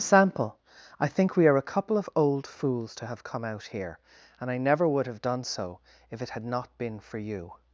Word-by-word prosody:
Sample, 195 - +6 0.4
I 145 - +2
think 190 +5 +2
we 170 -3 +8
are 140 -2 +8
a - - +2
couple 205 +8 0
of 200 - -3
old 140 -3 +3
fools 120 -5 -3
to 115 - -9
have 120 -2 -9
come 125 -3 -7
out 110 -1 -7
here, 85 -4 -8 0.4
and 125 +1 -5
I 125 - -1
never 150 +6 +4
would 140 -3 +2
have 120 -4 -9
done 125 +1 -2
so 90 -6 -5 0.3
if 115 - -11
it 125 - -6
had 115 - -8
not 125 +1 -5
been 115 -3 -6
for 115 - -11
you." 105 -5 -8
125 Hz, 225 wpm, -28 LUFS, 115-145 Hz, 0.4 s, we